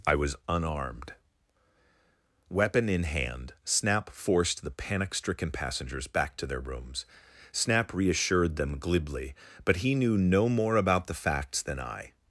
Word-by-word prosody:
I 75 - +7
was 75 -1 -1
unarmed. 75 -6 -3 1.4
Weapon 105 +4 +3
in 90 -3 +1
hand, 65 -6 -3
Snap 105 -1 +3
forced 85 -1 +1
the - - -7
panic 100 -1 -3
stricken - - -2
passengers 65 +2 -5
back - - -1
to - - -5
their - - -4
rooms. 65 0 -8 0.5
Snap 115 -1 +2
reassured 90 -2 +3
them 70 -2 -3
glibly; 75 -5 -2 0.3
but - - +4
he 130 +9 +2
knew 120 -5 +3
no 95 +4 +5
more 110 -2 +2
about 95 -3 +4
the - - -6
facts 75 -5 -1
than 70 -2 -6
I. 65 - -9
85 Hz, 145 wpm, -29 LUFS, 70-100 Hz, 1.4 s, I